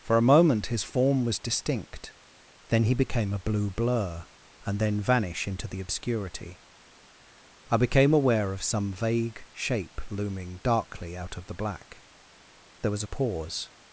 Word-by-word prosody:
For 115 - +3
a - - +5
moment 140 -2 +7
his 115 -4 -1
form 130 0 +2
was 115 -5 +1
distinct, - - -3 0.6
then 115 0 +4
he 125 +4 +3
became 120 -5 0
a 100 - -2
blue 105 +1 -1
blur, 100 -6 -2 0.4
and 100 +1 -2
then 105 -1 +1
vanish 105 -6 +1
into 95 -1 -5
the 95 - -8
obscurity. 100 0 -5 1.0
I 115 - +4
became 135 +4 +5
aware 120 -10 +4
of 95 0 -7
some 100 -3 0
vague 115 +2 -2
shape - - -3
looming 95 -3 -6
darkly 110 -7 -1
out 90 0 -9
of 90 - -11
the - - -10
black. 105 -5 -8 0.8
There - - +1
was 105 +1 -2
a - - -4
pause. 85 - -4
105 Hz, 155 wpm, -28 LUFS, 95-120 Hz, 1.0 s, moment